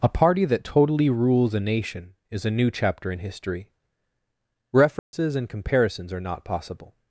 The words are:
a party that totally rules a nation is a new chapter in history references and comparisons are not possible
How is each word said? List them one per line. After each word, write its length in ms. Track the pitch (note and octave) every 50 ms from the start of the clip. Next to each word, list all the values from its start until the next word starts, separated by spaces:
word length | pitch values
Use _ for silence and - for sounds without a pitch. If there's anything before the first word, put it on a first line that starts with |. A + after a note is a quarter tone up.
| -
a 60 | A#2+
party 360 | - - D#3+ E3+ F3+ F#3+ G3
that 180 | D3 B2 G#2+ -
totally 480 | - - D3+ C#3+ D3+ D3+ D3 D3+ C#3+
rules 420 | B2 A#2 A#2+ B2+ B2+ B2 B2 A2+ G#2+
a 60 | G#2
nation 560 | G2 G#2 A2 A2+ G#2 - - F2 F2 F#2 _ _ _ _
is 120 | A2+ G#2 -
a 60 | A2
new 220 | A2 A#2 B2 B2
chapter 400 | - - A2 G2 F2+ - - F#2+
in 80 | F#2 F2
history 500 | F2 G2 - - - G2 F2+ F2+ G2+ _ _ _ _ _ _ _ _ _ _ _ _ _ _ _ _ _ _ _ _ _ -
references 600 | C3 C#3+ D3+ - - _ _ - - E3 D#3 C#3
and 120 | C3+ B2
comparisons 640 | - - G#2 F#2 - C#3 B2+ A#2 G#2 - - F2 F2
are 100 | F#2 F2+
not 220 | F2+ F#2 F2 - _
possible 520 | - G2 E2+ - - F2+ - - - _ _ _ _